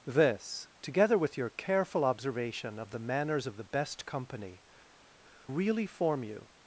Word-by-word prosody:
This, - - +3
together 210 +5 +5
with 155 -9 +1
your 120 -4 -2
careful 190 -5 +1
observation 120 -3 -1
of 110 -2 -9
the 120 - -7
manners 140 +4 0
of - - -6
the 115 - -10
best 140 +5 -3
company, 105 - -8 0.8
really 205 +10 +1
form 155 -8 0
you. 105 -2 -11
135 Hz, 145 wpm, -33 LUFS, 115-160 Hz, 0.8 s, together